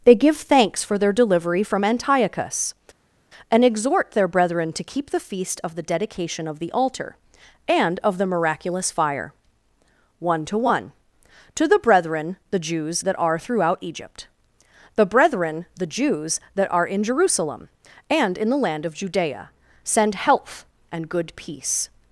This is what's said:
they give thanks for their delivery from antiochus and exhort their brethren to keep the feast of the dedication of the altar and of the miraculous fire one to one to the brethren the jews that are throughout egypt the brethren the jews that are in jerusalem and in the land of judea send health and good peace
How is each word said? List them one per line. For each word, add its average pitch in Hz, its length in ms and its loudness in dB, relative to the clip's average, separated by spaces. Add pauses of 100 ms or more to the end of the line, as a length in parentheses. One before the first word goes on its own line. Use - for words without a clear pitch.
they 240 120 10
give 294 220 4
thanks - 460 2
for 208 140 -4
their 202 160 2
delivery 180 480 2
from 208 220 -2
antiochus 233 880 -2 (760)
and 226 120 6
exhort 247 500 2
their 196 140 2
brethren 170 460 0
to - 100 -10
keep - 280 -8
the 349 100 -2
feast - 420 -8
of 170 120 -8
the 165 80 -8
dedication 170 640 -4
of 156 120 -8
the 170 140 -8
altar - 440 -4 (520)
and 208 340 2
of 196 140 2
the 196 80 0
miraculous 175 680 -2
fire 143 440 -2 (840)
one 165 280 -2
to 208 100 -4
one 208 360 -2 (640)
to 320 100 2
the 415 120 4
brethren 165 580 2 (120)
the 196 100 -2
jews 160 440 -4
that - 180 -2
are 165 220 0
throughout 185 400 0
egypt - 480 -14 (680)
the 214 120 4
brethren 180 600 2 (100)
the 175 120 -6
jews 160 520 -4 (140)
that 196 180 0
are 175 140 2
in 196 160 -4
jerusalem 214 680 -2 (400)
and 240 300 0
in 220 120 0
the 277 80 2
land 165 280 -2
of 156 80 -4
judea 160 560 -4 (320)
send 214 320 2
health - 520 0 (260)
and 160 180 -8
good 170 240 -4
peace - 560 -8 (220)